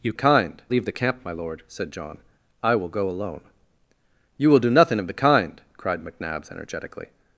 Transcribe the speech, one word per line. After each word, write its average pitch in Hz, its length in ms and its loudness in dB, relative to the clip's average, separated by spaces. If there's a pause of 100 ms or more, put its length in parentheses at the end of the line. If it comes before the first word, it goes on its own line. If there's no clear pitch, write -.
"You 113 140 -4
kind 131 560 2
leave 120 160 0
the 107 60 -4
camp, 127 320 -4
my 90 80 -10
Lord," 82 360 -8
said 82 240 -10
John. 78 280 -12 (420)
"I 117 140 2
will 90 120 -4
go 98 220 -4
alone." 90 320 -8 (960)
"You 147 120 4
will 139 100 8
do 120 100 2
nothing 123 300 6
of 90 80 -6
the - 60 -10
kind!" 131 480 2 (140)
cried 87 280 -4
McNabbs, 80 460 -10
energetically. - 580 -12 (300)